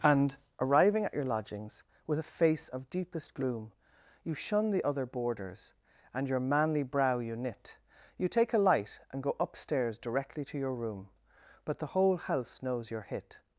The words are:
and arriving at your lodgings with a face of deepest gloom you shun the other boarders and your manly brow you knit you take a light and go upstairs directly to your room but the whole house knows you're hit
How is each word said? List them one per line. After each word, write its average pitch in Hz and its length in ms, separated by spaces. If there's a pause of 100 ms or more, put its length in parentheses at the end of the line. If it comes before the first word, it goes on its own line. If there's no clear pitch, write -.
and 143 320 (240)
arriving 185 460
at - 80
your 139 120
lodgings 110 580 (240)
with 151 100
a 156 140
face 160 380
of 131 200
deepest - 460
gloom 117 400 (500)
you 160 100
shun 214 360
the 196 120
other 139 240
boarders 110 680 (400)
and 135 140
your 131 120
manly 147 440
brow 131 340
you 117 180
knit 120 400 (400)
you 180 140
take 233 240
a 226 40
light 160 420 (120)
and 135 100
go 139 160
upstairs 127 600
directly 135 480
to - 120
your 135 160
room 107 360 (560)
but 151 140
the 151 120
whole 190 240
house 147 460
knows 123 280
you're 110 200
hit - 320 (160)